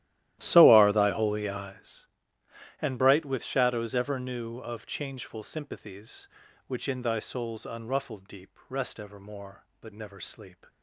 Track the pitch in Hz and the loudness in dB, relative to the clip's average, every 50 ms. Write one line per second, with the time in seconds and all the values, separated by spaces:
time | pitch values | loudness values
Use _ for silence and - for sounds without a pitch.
0 | _ _ _ _ _ _ _ _ - - - 175 165 135 113 110 104 104 101 107 | _ _ _ _ _ _ _ _ -4 6 8 10 12 12 12 10 8 8 6 4
1 | 101 101 92 - 110 107 104 107 104 98 98 98 98 98 98 - _ - - - | 2 2 2 0 0 0 0 -2 -4 -4 -6 -6 -8 -10 -14 -18 _ -20 -20 -20
2 | - _ _ _ _ _ _ _ _ _ - - - - - _ - 139 131 113 | -20 _ _ _ _ _ _ _ _ _ -20 -20 -20 -20 -10 _ -4 -4 0 4
3 | 127 131 139 165 - 143 135 120 - - - 139 127 123 123 120 117 113 117 123 | 4 4 4 4 2 -4 -6 -4 -4 -2 0 2 2 2 2 -2 -4 -2 -2 -2
4 | 123 135 139 127 127 127 123 120 117 117 117 120 110 117 120 110 - - - - | -2 -2 -4 -4 -4 -6 -6 -6 -8 -8 -10 -10 -8 -8 -10 -10 -10 -10 -8 -8
5 | 147 139 135 127 - - - 110 107 - - 156 143 _ - - - 107 95 101 | -8 -8 -8 -12 -12 -10 -10 -10 -10 -6 -8 -8 -8 _ -12 -12 -10 -14 -14 -14
6 | 107 - - - - _ _ - - - _ _ _ _ 131 117 - 139 131 127 | -14 -14 -16 -16 -16 _ _ -20 -20 -20 _ _ _ _ -8 -6 -4 -4 -6 -2
7 | 117 120 113 110 - - - 127 120 117 113 107 - 131 117 117 113 113 131 139 | -2 -2 -2 -2 -4 -6 -6 -6 -6 -6 -8 -8 -10 -10 -10 -10 -6 -4 -4 -4
8 | - - 113 98 98 - 104 95 95 _ _ - - _ 127 135 131 - - - | -4 -6 -12 -14 -12 -14 -14 -14 -14 _ _ -20 -16 _ -6 -4 -4 -4 -6 -10
9 | 104 98 101 101 98 104 107 101 101 98 98 - _ _ _ _ - 110 101 107 | -10 -12 -12 -16 -14 -12 -12 -12 -12 -14 -16 -20 _ _ _ _ -18 -16 -12 -12
10 | 110 101 98 95 - - - - 107 92 90 _ - - _ _ | -12 -12 -12 -12 -10 -10 -10 -12 -14 -18 -18 _ -20 -20 _ _